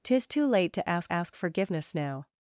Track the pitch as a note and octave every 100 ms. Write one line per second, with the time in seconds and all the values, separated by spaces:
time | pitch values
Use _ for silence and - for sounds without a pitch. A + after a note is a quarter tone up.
0 | - B3+ - D4 D4 G#3 F3 - - F3
1 | - F3 F3 - F3+ F3 G3 E3 - D#3+
2 | C#3+ C3+ C#3 _